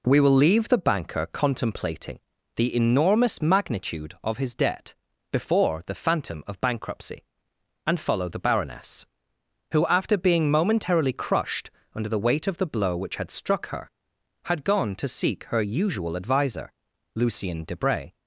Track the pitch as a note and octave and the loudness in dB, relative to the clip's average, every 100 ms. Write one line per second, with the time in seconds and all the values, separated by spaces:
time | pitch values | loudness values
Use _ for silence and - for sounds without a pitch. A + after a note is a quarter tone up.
0 | B2+ D3 C#3 C3+ D3+ G#3+ A3 A3+ C#3 G2 | 4 6 6 6 6 4 4 2 2 0
1 | E2+ D#2+ E2 - C#3 C3 A#2+ - E2+ E2 | -2 -4 -4 0 0 2 -2 -2 -4 -4
2 | - - _ _ _ - A#2+ A#2+ A#2 B2+ | -10 -12 _ _ _ -2 0 2 4 4
3 | E3+ A3 A#3+ - D#3 F#3+ - G#2 - D#2+ | 4 2 2 0 2 2 0 -6 -4 -8
4 | D#2 - A2 A2 C3 - B2+ - - - | -8 -6 -6 -2 -4 0 -2 -2 -12 -16
5 | _ _ _ B2 - F3+ C#3 D#2+ - - | _ _ _ -6 0 2 2 0 -6 -4
6 | - E3 - D#2+ - G2 B2+ A#2 - - | 0 -2 -2 -8 -8 -4 -2 -2 -6 -8
7 | - - _ _ _ _ _ _ - E3+ | -8 -10 _ _ _ _ _ _ -2 -2
8 | - G#2 F2+ G2+ A#2+ A2 D2+ A#1+ - - | 0 -2 -2 -2 0 0 -2 -8 -6 -6
9 | - _ _ _ _ _ _ D#3 E3 F3+ | -8 _ _ _ _ _ _ 0 2 0
10 | - G3 F#3 E3+ D3+ D3+ F#3 A3 - F3 | 2 2 4 4 4 4 2 0 2 2
11 | C3+ - - E3 - - - _ _ - | 2 -2 0 0 0 -6 -8 _ _ -6
12 | G#2+ G#2+ A2+ D3+ - F3 - A2+ G2 F2 | -2 0 0 0 -2 -2 -2 0 0 0
13 | F#2 - F#2 - - G3 - - - _ | -4 -6 -6 -6 -2 -2 -2 -10 -10 _
14 | _ _ _ _ - E3+ D#3+ G3+ A#2 F#2+ | _ _ _ _ -4 -2 0 0 0 -2
15 | C3+ - D#3+ F#2 - A2+ G#2 A#2 G#3 A2+ | -2 0 0 -2 -2 -2 0 0 0 -2
16 | E2 F2 G2+ C3+ C#3+ D#2+ - _ _ _ | -4 -4 -2 0 0 -4 -8 _ _ _
17 | _ A2+ A#2+ - F#2 E2 D#2+ F2 C3+ G2 | _ 0 0 0 -4 -4 -6 -4 -2 -2
18 | C#2 _ | -6 _